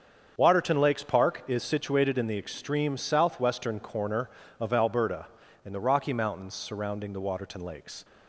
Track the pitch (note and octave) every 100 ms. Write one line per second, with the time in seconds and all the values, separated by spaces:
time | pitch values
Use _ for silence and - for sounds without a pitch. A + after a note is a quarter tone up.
0 | _ - - - D3 F3+ E3+ D3 D3 C#3+
1 | - A#2+ C#3+ - - A#2+ - D3+ - C#3
2 | C3+ B2+ A2+ G#2 - - - D3 D3 C3+
3 | - D3+ E3+ - B2 - B2 G#2+ - A2
4 | G#2 G#2+ B2 - - - G#2+ A#2+ A2 A#2+
5 | A2 E2+ - - - - G2+ G2 A#2 C#3+
6 | D3 A#2+ A2 F2+ F#2+ - - G#2 G#2 G#2
7 | G2+ F#2+ G2 F#2 G2 G2 F2+ D2+ - -
8 | - -